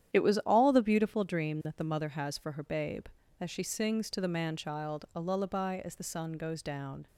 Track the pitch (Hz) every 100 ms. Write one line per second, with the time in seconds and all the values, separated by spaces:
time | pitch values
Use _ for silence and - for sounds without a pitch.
0 | _ 202 - 208 - 214 277 262 208 214
1 | 214 220 190 170 151 151 156 - 160 156
2 | 151 156 143 - 160 147 147 156 151 -
3 | - - _ _ 175 - 180 - 214 220
4 | 208 - 185 170 165 160 - 151 151 151
5 | - 170 170 190 196 196 190 185 175 -
6 | 175 170 165 156 160 160 - 143 139 139
7 | 147